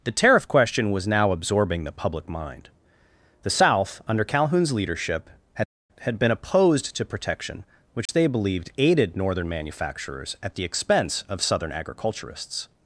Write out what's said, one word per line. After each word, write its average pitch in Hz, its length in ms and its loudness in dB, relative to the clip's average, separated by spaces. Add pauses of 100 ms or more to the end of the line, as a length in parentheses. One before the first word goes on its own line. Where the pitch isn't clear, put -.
The 123 80 -4
tariff 226 360 4
question 117 420 4
was 98 180 0
now 107 240 4
absorbing 87 520 0
the 71 80 -6
public 80 360 -6
mind. 78 420 -10 (760)
The - 80 -2
South, 110 560 2
under 110 160 0
Calhoun's 147 500 0
leadership, 85 560 -4 (240)
had - 140 -4 (320)
had 120 180 -4
been 117 140 2
opposed 170 640 2
to - 100 -4
protection, - 600 -8 (280)
which - 200 -6
they 165 120 4
believed 101 540 0
aided 135 360 4
northern 92 320 -2
manufacturers 76 920 -8
at - 140 -10
the 95 80 -6
expense 101 640 -2
of 98 140 -4
southern 85 280 -2
agriculturists. - 960 -8 (180)